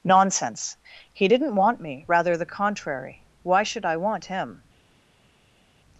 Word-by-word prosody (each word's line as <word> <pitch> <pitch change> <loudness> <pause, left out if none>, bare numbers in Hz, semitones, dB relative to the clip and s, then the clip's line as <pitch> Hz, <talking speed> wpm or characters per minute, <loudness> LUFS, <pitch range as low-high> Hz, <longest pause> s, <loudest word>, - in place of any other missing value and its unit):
Nonsense; 190 0 +3 0.4
he 195 - +3
didn't 255 +3 +3
want 225 +4 +3
me, 145 -3 -11
rather 170 0 +3
the 175 - -5
contrary. 170 -10 -5 0.2
Why 185 +3 +3
should 215 0 -5
I 165 -2 0
want 200 -1 -3
him? 185 -3 -7
190 Hz, 130 wpm, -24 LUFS, 170-205 Hz, 0.4 s, Nonsense